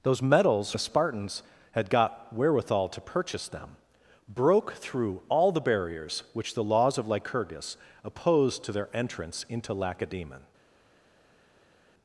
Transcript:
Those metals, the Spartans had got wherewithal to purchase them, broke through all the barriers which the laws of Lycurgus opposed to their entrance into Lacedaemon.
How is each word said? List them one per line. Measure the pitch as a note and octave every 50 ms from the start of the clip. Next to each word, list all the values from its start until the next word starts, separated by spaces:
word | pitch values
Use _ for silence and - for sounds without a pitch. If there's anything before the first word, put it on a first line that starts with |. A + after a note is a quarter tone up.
| -
Those | C3 C3 A#2+
metals, | B2+ C3+ C#3+ E3+ G3+ E3+ A2+ G2+ G#2 -
the | - A2
Spartans | - - - - D#3+ E3+ A#2+ G#2 G2+ G2 - - - - _ _ _ _ -
had | A#2 G#2+ F#2+
got | C3 A#2+ A2+ G#2+ - - - - A2+
wherewithal | A2 C3 D#3+ D3+ A#2+ G2+ - A2+ G2 F#2+ F2+
to | - -
purchase | - - - F3+ F3+ - - F#2 -
them, | - - D#2 - - - - _ _ _ _ _ _ _ _ _
broke | - G#2 A#2+ B2+ D#3 F#3+ G#3+ - - -
through | - - - - B2+ A#2 G#2 F#2 F#2+ - -
all | B2+ D3+ F3 G3
the | F3 D#3+
barriers | B2 C3 A2+ G2+ F2+ E2 E2+ D#2+ D#2 D#2 - - - _ _
which | A2+ A2 - -
the | B2 G#2+
laws | G#2+ A2 A2+ A#2+ C#3 C3+
of | C#3 A2
Lycurgus | A2 G#2+ G#2 - - - B2+ G#2 D#2 D#2+ D2 - - - - - - - - -
opposed | G#2+ - - - F3 E3+ D3+ C3+ B2+ - - -
to | -
their | G2+ G#2 G2+ - -
entrance | A2+ B2 A#2+ - - E2 E2 - - - -
into | A#2 A#2 - - G#2+
Lacedaemon. | G2 F#2+ F2+ F2+ - - D#2 F#2 F#2 E2+ C#2+ C2+ C2+ C#2 _ _ _ _ _ _ _ _ _ _ _ _ _ _ _ _ _ _ _ _ _ _ _ _ _ _ _ _ _ _ _